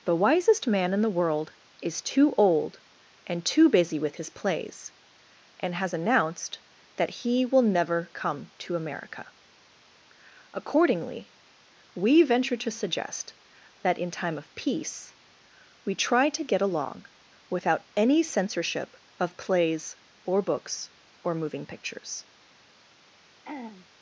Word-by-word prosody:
The 175 - +2
wisest 340 - +4
man 195 -5 +2
in 205 - +2
the 220 -3 +1
world 155 -3 0 0.3
is 170 0 -4
too 285 +1 +4
old 180 -7 +3 0.5
and 170 -1 -4
too 320 - +7
busy 170 - +3
with 150 -1 -3
his 165 -1 -9
plays - - -5 0.7
and 180 -2 -4
has 185 0 -2
announced 165 0 0 0.4
that - - -2
he 250 +1 +2
will 260 +1 +5
never 170 -5 +1
come 145 -4 -5
to 175 - -5
America. 160 -4 -7 1.3
Accordingly 325 +4 0 0.6
we 250 - +7
venture 250 -2 +2
to 235 0 -4
suggest 205 -6 -4 0.5
that 180 -3 +2
in 175 0 -4
time 170 -2 -4
of 145 - -14
peace 285 - -5 0.7
we 195 -2 -2
try 255 +7 +4
to 310 +2 -4
get 195 -10 0
along 160 -10 -2 0.4
without 175 -3 0
any 270 +10 +5
censorship 195 - -2 0.2
of 180 -1 -2
plays 165 -4 0 0.3
or 190 +2 +1
books 205 - -4 0.3
or 175 - -1
moving 160 -2 -6
pictures. - - -9
185 Hz, 125 wpm, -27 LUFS, 170-240 Hz, 1.3 s, too